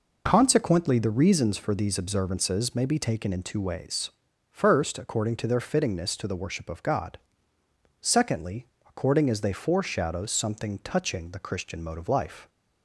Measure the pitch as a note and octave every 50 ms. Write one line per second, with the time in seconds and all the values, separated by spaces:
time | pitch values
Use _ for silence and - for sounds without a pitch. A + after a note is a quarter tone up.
0 | _ _ _ _ _ - - G#3 C4 C4 - A3+ - - E3+ F3 E3+ - B2+ A#2
1 | A2 A2+ G#2 A#2+ D3+ G3 G3+ D#3 B2+ G#2+ G2 - - - G#2 F#2+ G#2+ G2+ F#2 -
2 | F2+ F2+ G#2 G2 F#2+ F2+ F#2 F2 - - F#2 G2 A#2+ B2 - B2 B2+ C3 D3+ D3+
3 | - A#2+ A2+ G#2+ - G#2 F#2 F2+ F2+ - - G#2+ G2 F#2 E2+ E2+ - - - -
4 | - - _ _ _ _ _ _ _ _ _ - - G#3+ F3+ C3+ D3+ - - -
5 | G#2 - - A#2 G#2+ A2+ A#2 - - A2+ B2 B2 - - - D3+ D3+ A#2+ G2 E2+
6 | E2+ - - - - G2 F#2+ F2 F#2 F#2 - - G2 - E2+ - - - D#3 A2+
7 | E2+ E2+ - - _ _ _ _ _ _ _ _ _ _ _ _ _ _ _ _
8 | - - - A#3+ A#3+ - - E2 D#2 F2 F#2+ A#2+ - _ _ _ _ - _ -
9 | - C3 C#3+ D#3 D3+ C3 A2+ G#2 G#2 G2+ G2 - - D#3 E3+ F#3+ F#3 - - G#2+
10 | F2 D#2+ E2 F2 G2 A2 - - - G#2+ G#2 - - G#2+ G2+ G2 _ - - F#3
11 | F3+ - - F#2 E2+ E2+ F#2 F#2 - - G2 F2+ - - - E2 E2 D#2+ D#2+ E2
12 | E2 G#2+ C3 C3 E2+ - - - - _ _ _ _ _ _ _